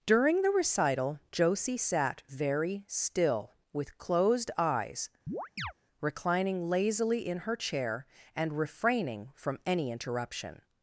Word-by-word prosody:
During 280 - +7
the 390 - +4
recital 145 - +3
Josie 185 +9 +2
sat 150 - +1
very 150 +8 -1
still, 165 - +1 0.2
with 145 -1 -6
closed 210 +8 +3
eyes, 165 -2 0 0.9
reclining 175 +4 0
lazily 220 +5 +2
in 175 0 -2
her 225 +5 -3
chair 125 - -2 0.3
and 160 -1 -2
refraining 155 - 0
from 140 -2 -4
any 170 -9 +1
interruption. 120 0 -5
170 Hz, 110 wpm, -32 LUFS, 140-210 Hz, 0.9 s, During